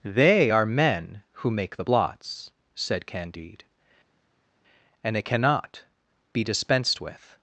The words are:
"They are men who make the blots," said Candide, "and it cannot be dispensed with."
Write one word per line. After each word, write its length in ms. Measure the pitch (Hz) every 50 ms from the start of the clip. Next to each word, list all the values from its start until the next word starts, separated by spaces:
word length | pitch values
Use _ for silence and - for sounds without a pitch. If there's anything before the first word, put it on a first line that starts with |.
| -
"They 480 | 101 98 113 139 175 208 208 156 113
are 160 | 107 110 110
men 560 | 110 113 139 156 151 107 85 82 - - 104 _ _ _
who 160 | - - 123
make 260 | 113 107 95 92 -
the 80 | -
blots," 680 | - - 123 120 90 62 - _ - - - - - - _ _ _ _ _
said 320 | - - - 107 90 -
Candide, 580 | - - 92 87 85 85 82 82 87 - - - _ _ _ _ _ _ _ _ _ _ _ _ _ _ _ _ _ _ _ _ _ _ _ _ _ _ _ -
"and 140 | 113 110
it 80 | 110 -
cannot 600 | - 120 113 120 139 147 104 - - - - - _ _ _ _ _ _ _ _ _ _
be 100 | 117 110
dispensed 580 | 110 104 - - - 135 127 123 - - -
with." 360 | - 80 82 - - - - _